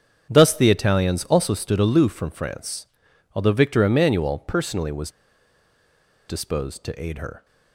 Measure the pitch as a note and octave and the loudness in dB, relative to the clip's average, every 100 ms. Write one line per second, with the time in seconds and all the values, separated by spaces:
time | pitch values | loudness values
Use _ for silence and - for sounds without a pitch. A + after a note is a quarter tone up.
0 | _ _ _ A#2+ D#3+ - A#2 G2+ G#2 F#2+ | _ _ _ 6 6 6 2 4 2 2
1 | F#2 F2+ - F3 - G#2 - G2 G#2+ D3 | 0 -2 0 0 0 -6 -2 0 2 2
2 | B2 - D#2+ - C2 G1+ - - - _ | 0 -2 -10 -8 -10 -10 -12 -14 -16 _
3 | _ _ _ G#2 G#2 G#2 C#3 A#2+ G2+ B2+ | _ _ _ -2 0 2 0 2 2 2
4 | E3+ G2 D2 C#2+ - E3+ D#3+ G2+ D#2 D2 | 2 0 -2 -6 -4 -6 -4 -6 -6 -8
5 | D2+ _ _ _ _ _ _ _ _ _ | -10 _ _ _ _ _ _ _ _ _
6 | _ _ - E2 - D2+ C2+ - - - | _ _ -12 -12 -6 -6 -6 -10 -12 -10
7 | E2 D2 D2+ - _ _ _ | -10 -10 -12 -14 _ _ _